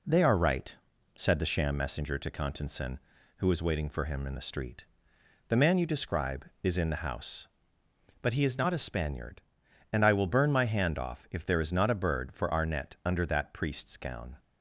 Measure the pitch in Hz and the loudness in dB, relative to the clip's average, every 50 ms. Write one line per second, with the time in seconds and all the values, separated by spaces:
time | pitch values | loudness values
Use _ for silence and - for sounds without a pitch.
0 | _ - 147 180 175 139 107 85 85 76 65 65 - - - _ _ _ _ _ | _ 2 4 4 6 6 6 6 4 4 2 0 -6 -12 -20 _ _ _ _ _
1 | _ _ _ - - - 87 76 - - - - 76 71 71 71 69 65 - - | _ _ _ -2 2 2 2 2 2 -2 0 0 0 0 0 0 -2 -2 -2 -4
2 | 73 73 71 71 - 78 - - 76 71 71 - 71 71 - - 67 64 65 - | -4 -4 -4 -4 -4 -8 -6 -4 -4 -4 -4 -6 -6 -6 -4 -4 -4 -4 -6 -10
3 | _ _ _ _ _ _ _ _ - 92 87 82 82 85 80 76 76 73 - 76 | _ _ _ _ _ _ _ _ 0 0 0 2 0 0 0 0 -2 -4 -4 -4
4 | 71 73 71 67 69 69 67 65 - - - 71 65 60 60 - - _ _ _ | -4 -4 -4 -4 -4 -6 -6 -6 -8 -6 -6 -6 -8 -8 -10 -16 -20 _ _ _
5 | _ _ _ _ _ _ _ _ _ _ 117 120 139 160 185 180 175 156 160 143 | _ _ _ _ _ _ _ _ _ _ 2 4 6 4 4 2 2 0 -2 -4
6 | - - - 78 67 65 67 67 - - _ _ - 95 87 90 85 80 78 76 | -2 -2 -2 -2 -2 -2 -6 -8 -10 -16 _ _ -2 0 2 2 0 0 0 -2
7 | 80 73 60 - - - - - - _ _ _ _ _ _ _ _ _ _ _ | -4 -6 -6 -6 -8 -8 -8 -10 -10 _ _ _ _ _ _ _ _ _ _ _
8 | _ _ _ _ - 123 117 143 143 135 123 131 131 180 180 160 - - - 95 | _ _ _ _ -2 -2 2 2 2 2 2 0 -2 0 0 0 -2 -2 -2 -2
9 | 80 73 69 60 60 57 - - _ _ _ _ _ _ _ _ _ _ - 107 | -2 -2 -4 -6 -10 -12 -14 -18 _ _ _ _ _ _ _ _ _ _ 2 6
10 | 107 107 104 98 98 87 98 127 143 147 143 131 127 113 113 104 92 85 76 69 | 6 6 6 6 2 2 4 2 4 4 2 2 2 2 2 2 2 0 0 -2
11 | 64 62 60 - - - - 87 - - 90 82 78 73 90 90 98 113 120 95 | -4 -6 -8 -12 -12 -8 -8 -6 0 0 2 2 2 0 2 2 2 2 2 0
12 | 95 87 71 64 65 - - - 92 82 82 80 80 80 80 69 69 - - _ | 0 0 0 0 -4 -8 -4 -4 -2 0 0 0 0 0 -2 -4 -4 -8 -16 _
13 | _ 90 90 87 87 78 80 73 71 - - - 87 76 69 - - - - - | _ -2 0 0 0 0 0 -2 -2 -4 -6 -6 -4 -4 -4 -6 -8 -10 -12 -10
14 | - 65 62 58 58 64 64 - _ _ _ _ | -8 -10 -10 -10 -12 -14 -16 -18 _ _ _ _